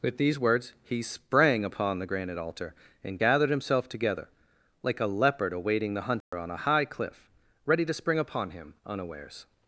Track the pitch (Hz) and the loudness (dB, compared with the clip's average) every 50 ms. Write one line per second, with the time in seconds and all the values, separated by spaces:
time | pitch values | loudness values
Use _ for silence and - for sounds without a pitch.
0 | - 127 123 - 143 147 151 143 123 113 113 123 123 - - _ _ - 123 120 | -2 -4 0 2 0 2 2 2 4 4 4 4 0 -6 -20 _ _ -4 -4 -4
1 | 117 - - - _ _ 131 139 160 151 127 107 101 95 - - 104 101 95 90 | -4 -6 -10 -14 _ _ 6 6 6 6 4 2 0 -4 -2 0 0 0 0 -2
2 | 92 90 98 95 92 90 87 87 82 82 - - 87 82 - - - - _ _ | -2 -4 -4 -4 -4 -4 -6 -6 -6 -8 -8 -8 -10 -10 -10 -16 -20 -20 _ _
3 | - 98 95 87 110 113 131 147 147 139 147 139 - - 139 127 123 - - 110 | -10 -10 -2 2 4 4 6 4 4 2 0 -2 0 0 0 0 0 -4 -6 -2
4 | 117 107 92 82 - - _ _ _ _ _ _ _ _ _ _ - 127 120 - | 0 0 0 -2 -6 -12 _ _ _ _ _ _ _ _ _ _ -4 -4 -2 0
5 | 117 104 98 101 120 139 - - 101 90 90 90 87 104 107 110 107 104 101 101 | -2 0 2 4 4 2 4 2 -2 -2 -2 -2 0 0 2 2 0 -2 -2 -4
6 | 92 127 123 107 _ _ - 87 85 85 87 - - 143 151 151 147 - - - | -2 -2 -2 -2 _ _ -8 -8 -6 -8 -8 -4 0 2 2 2 2 0 -4 -6
7 | 113 - - - _ _ _ _ _ _ _ _ _ 143 156 165 170 156 156 - | -6 -6 -8 -16 _ _ _ _ _ _ _ _ _ 0 2 2 2 -2 -2 -2
8 | - 170 160 160 151 - - 127 101 85 80 87 76 76 80 _ _ - 104 98 | 0 0 0 0 0 -2 -2 -4 -4 -4 -6 -12 -14 -14 -18 _ _ -6 -6 -6
9 | 90 85 78 73 71 - - - - _ _ _ _ | -6 -6 -8 -10 -12 -14 -16 -20 -20 _ _ _ _